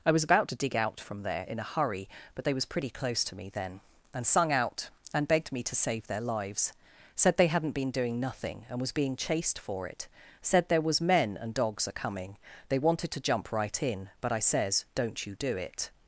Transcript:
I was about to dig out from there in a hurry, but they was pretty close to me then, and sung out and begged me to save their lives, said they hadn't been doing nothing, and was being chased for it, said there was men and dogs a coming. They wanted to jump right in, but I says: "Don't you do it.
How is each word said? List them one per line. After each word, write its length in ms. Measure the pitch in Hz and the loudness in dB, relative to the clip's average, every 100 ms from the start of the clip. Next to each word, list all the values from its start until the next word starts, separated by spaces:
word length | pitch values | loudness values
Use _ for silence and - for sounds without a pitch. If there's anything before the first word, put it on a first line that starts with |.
I 80 | - | 6
was 120 | 160 | 4
about 260 | 151 185 - | 6 6 6
to 80 | |
dig 220 | 127 139 113 | -2 0 2
out 240 | 110 - | 0 -2
from 220 | - 101 | -10 -6
there 220 | 98 85 92 | -2 -2 -2
in 100 | 113 | -6
a 80 | 107 | -4
hurry, 400 | - 139 95 98 - - | 0 0 -2 -6 -14 -12
but 120 | - | -4
they 80 | 143 | -2
was 120 | 131 | -2
pretty 240 | - 175 131 | -2 -4 -4
close 360 | - 127 117 | -4 -2 -2
to 100 | - | -4
me 160 | 95 98 | -6 -8
then, 280 | 104 92 95 - _ _ | -6 -6 -8 -18 _ _
and 120 | 131 | -6
sung 280 | 117 185 165 | 0 2 4
out 360 | 139 117 - - _ - | 2 0 -4 -12 _ -4
and 140 | 151 147 | -2 2
begged 240 | 160 - | 2 2
me 100 | 131 | -6
to 120 | 120 | -4
save 320 | - - 113 - | -4 -2 -4 -4
their 140 | 104 | -4
lives, 500 | 120 110 101 104 - - - - - | -2 -2 -2 -4 -4 -6 -20 -20 -10
said 200 | - 190 | 2 4
they 120 | 175 170 | 6 4
hadn't 260 | 165 151 | 4 -2
been 180 | 139 135 | -2 -2
doing 260 | 131 123 117 | 0 0 0
nothing, 460 | 127 - - 101 113 | -4 -4 -8 -8 -8
and 100 | 123 | -6
was 140 | 131 | -2
being 240 | - 139 127 | 0 0 -2
chased 420 | - 160 170 - | -2 -2 -2 -6
for 280 | - 95 90 | -6 -6 -6
it, 200 | - - - - - | -8 -14 -16 -20 -10
said 280 | - 185 175 | 4 4 6
there 120 | 165 | 2
was 200 | 156 151 | 4 2
men 360 | 170 180 113 98 | 4 4 4 -2
and 120 | 113 | -4
dogs 320 | 113 113 107 | 0 0 0
a 60 | - | -6
coming. 460 | - 117 98 92 104 - - - | -4 -4 -4 -8 -14 -20 -20 -2
They 100 | 135 | 2
wanted 320 | 156 165 160 | 4 2 -2
to 100 | 143 | -4
jump 300 | 139 117 - | 0 0 0
right 320 | 110 104 - | -2 -2 -2
in, 260 | 139 95 95 - | -2 -2 -8 -6
but 100 | 120 | -2
I 80 | 113 | 0
says: 460 | - 139 101 95 - | 2 2 2 0 -2
"Don't 300 | - 117 - | -2 -2 -4
you 100 | 104 | -8
do 220 | 101 139 98 | -4 -2 -2
it. 340 | 82 - - - | -4 -8 -10 -10